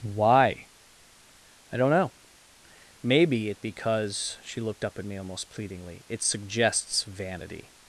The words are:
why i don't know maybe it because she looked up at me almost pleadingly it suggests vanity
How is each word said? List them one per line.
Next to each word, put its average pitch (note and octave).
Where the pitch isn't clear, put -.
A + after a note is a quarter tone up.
why A2
i -
don't C3
know E3
maybe B2
it G2+
because A2
she -
looked A2
up G#2
at G2+
me G2
almost F#2+
pleadingly F#2
it A2+
suggests G#2
vanity F#2